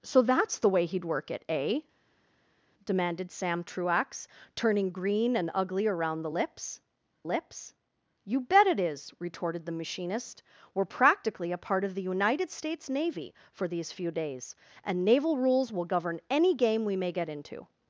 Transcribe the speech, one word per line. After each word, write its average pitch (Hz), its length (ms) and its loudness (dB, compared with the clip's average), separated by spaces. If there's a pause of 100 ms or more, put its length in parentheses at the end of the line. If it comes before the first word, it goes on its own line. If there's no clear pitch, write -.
"So 254 200 4
that's 254 340 2
the 208 120 2
way 180 180 2
he'd 170 180 -4
work 160 240 -4
it, - 180 -8
eh?" 160 340 0 (1040)
demanded 180 480 -2
Sam 170 320 -4
Truax, 180 640 -2 (260)
turning 202 360 2
green 208 460 0
and 170 160 0
ugly 190 360 0
around 160 340 -2
the 156 80 -4
lips - 520 -6 (420)
lips. - 520 -6 (500)
"You 240 160 -2
bet 381 260 6
it 320 140 4
is," 156 380 -2
retorted 170 480 -4
the 170 60 -4
machinist. 175 680 -6 (320)
"We're 190 120 2
practically 185 680 2
a 175 60 -4
part 190 260 0
of 190 100 -4
the 190 80 -4
United 202 480 0
States - 380 -8
Navy 269 460 -4 (180)
for 180 160 -4
these 170 240 -4
few 175 180 -4
days, 147 460 -6 (280)
and 180 200 0
naval 277 320 6
rules 254 340 2
will 180 140 -2
govern 170 460 -2
any 330 240 4
game 220 320 2
we 196 100 0
may 185 160 -2
get 170 160 -2
into." - 400 -10 (220)